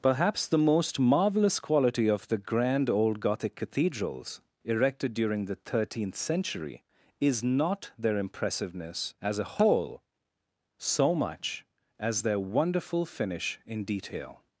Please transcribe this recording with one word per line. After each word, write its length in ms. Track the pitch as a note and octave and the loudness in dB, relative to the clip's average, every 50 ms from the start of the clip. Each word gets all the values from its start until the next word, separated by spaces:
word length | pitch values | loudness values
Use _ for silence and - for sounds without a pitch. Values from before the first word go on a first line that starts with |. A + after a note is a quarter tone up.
Perhaps 460 | - C3 C3 B2 E3 G3+ G#3+ - - | 4 2 2 4 2 0 0 -2 -2
the 100 | - E3 | 2 2
most 420 | D#3 D#3 D#3 D3+ E3 E3 - - - | 4 4 6 4 4 2 0 0 2
marvelous 600 | C3 A#2+ C3 E3 F#3+ G#3+ G3 G#3+ G#3 G3+ - - | 4 4 6 6 4 2 2 4 2 2 2 -2
quality 500 | - - D3+ D3 C3 B2 B2 - A2+ G#2+ | -2 2 2 4 4 4 2 2 2 2
of 180 | G#2 G2+ - | 2 0 0
the 120 | - A2+ G2+ | -4 -4 -4
grand 500 | G2 - A2+ A#2 B2 B2+ C3 C#3 C#3 B2 | -2 -2 0 2 2 2 2 2 2 2
old 300 | G2+ G#2 A2 A2 G#2+ G#2+ | 2 4 2 2 0 0
Gothic 360 | G#2 G#2 G#2+ - - G#2+ _ | 0 0 0 0 -4 -6 _
cathedrals, 880 | - A2 - - C#3 D#3+ F3+ C#3+ A2+ G2+ D#2+ C2 B1+ B1 - - - _ _ _ _ _ | -6 -8 -4 -2 0 0 0 0 -2 -4 -4 -4 -8 -10 -12 -14 -16 _ _ _ _ _
erected 500 | A2 A2+ A2 B2 C3+ C3 _ - B2+ A2 | -4 0 2 2 0 0 _ -6 -4 0
during 320 | A2+ A2+ G#2+ G#2+ G#2 G2+ | 0 0 0 0 -2 -2
the 100 | F#2 G2 | -4 -6
Thirteenth 600 | _ _ - - A2+ G#2+ - - A#2 G#2+ F#2+ - | _ _ -2 0 0 0 -2 -4 -4 -4 -4 -6
Century, 680 | - - - D#3+ F#3 F#3 - - F#2+ D#2 C#2+ A#1 - _ _ _ _ _ _ _ _ | -6 -4 -2 -2 -2 -2 -4 -6 -6 -8 -8 -10 -14 _ _ _ _ _ _ _ _
is 240 | C#3+ C#3+ B2+ A2 A2+ | 0 2 2 2 0
not 480 | B2 B2+ C3+ D3+ F3 G3 - - - _ - | 0 2 2 2 0 -2 -4 -8 -18 _ -2
their 180 | A2+ A2 G#2+ | 0 0 0
impressiveness 960 | G#2 G2 F#2 - - A2+ G2 - - G#2+ F2+ E2+ F#2 E2 E2 - - - - - _ | 0 -2 -4 -4 -4 -2 -2 -2 -4 -6 -6 -6 -8 -10 -8 -8 -8 -8 -8 -10 _
as 160 | - G#2 G#2 | -4 -2 -2
a 60 | G#2 G2 | -2 -4
whole 580 | - - - G#3 G#3+ D#3+ F#2+ E2 C2 - - _ _ _ _ _ _ _ _ _ _ _ _ _ _ _ _ | -4 0 2 4 4 4 2 0 -4 -10 -14 _ _ _ _ _ _ _ _ _ _ _ _ _ _ _ _
so 340 | - - - - C3+ D3+ F3 | -6 -4 2 2 2 2 2
much 540 | D#3+ A#2 E2 - - - - - - - _ _ _ _ _ _ _ | 0 0 -2 -4 -6 -8 -8 -8 -8 -14 _ _ _ _ _ _ _
as 240 | G#2+ A#2 A2 G2+ G#2+ | -4 -2 -2 0 0
their 160 | A2+ G#2 G2+ | 0 0 0
wonderful 680 | F#2+ F#2+ G#2 C3+ D#3+ F3 F3 F3+ - - - E3+ E3+ | -2 0 0 0 0 2 0 -2 -4 -2 -4 -4 -4
finish 540 | - - - A2 G2 F2 E2 - - - - _ | -4 -4 -6 -4 -4 -4 -4 -6 -6 -8 -10 _
in 160 | - A2+ G#2+ G2+ | -8 -8 -6 -4
detail. 580 | G#2+ G#2 G2 - - - D#2+ C#2 C2 - - _ _ _ _ | -2 -4 -4 -4 -8 -10 -10 -10 -10 -16 -20 _ _ _ _